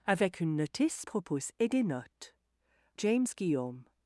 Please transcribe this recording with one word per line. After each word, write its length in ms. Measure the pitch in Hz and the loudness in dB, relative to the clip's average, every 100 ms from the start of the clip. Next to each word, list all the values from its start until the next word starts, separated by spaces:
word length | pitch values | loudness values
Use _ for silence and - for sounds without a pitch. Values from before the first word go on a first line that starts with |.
| - | 0
Avec 320 | 190 190 - | 2 2 2
une 160 | 165 | 0
notice 500 | 151 151 - 311 - | 0 -2 0 0 0
propos 340 | - 208 - 143 - _ | -6 -6 -2 -4 -4 _
et 80 | 226 | 2
des 160 | 254 | 2
notes, 520 | 214 127 - _ - _ _ _ _ _ _ - | 2 -2 -6 _ -20 _ _ _ _ _ _ -2
James 300 | 208 247 254 - | 2 2 0 0
Guillaume. 480 | 185 143 123 127 127 _ | 0 0 -2 -8 -18 _